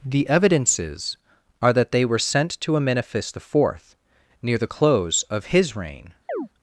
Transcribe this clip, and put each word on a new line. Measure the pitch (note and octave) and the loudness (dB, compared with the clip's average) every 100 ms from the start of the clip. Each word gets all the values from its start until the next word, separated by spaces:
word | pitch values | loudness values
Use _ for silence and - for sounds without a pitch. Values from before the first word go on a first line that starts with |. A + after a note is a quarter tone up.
The | C3 C#3 C#3+ | -2 -2 2
evidences | D#3+ G3 D#3+ B2 - E2 D2+ - - _ _ _ _ | 4 4 4 2 -2 -4 -8 -10 -12 _ _ _ _
are | A#2+ | 2
that | B2 A#2 | 4 2
they | B2 | 0
were | B2+ A2+ | 2 0
sent | - C#3+ E3 - | 0 0 -2 -4
to | - | -2
Amenophis | D#3 C3+ B2 - G#2+ - | 0 0 -2 -2 -6 -6
the | - | -12
Fourth | - D3 C3 - _ _ _ _ _ _ | -2 2 2 0 _ _ _ _ _ _
near | A#2+ A#2 | -4 -2
the | |
close | A#2 - D3+ B2 F2 - - | -4 0 2 2 0 -4 -2
of | G#2+ - | -8 0
his | F3 E3+ | 0 0
reign. | A2 E2 C2+ C2 _ - B4 B3 _ | -6 -10 -12 -20 _ -10 -10 -10 _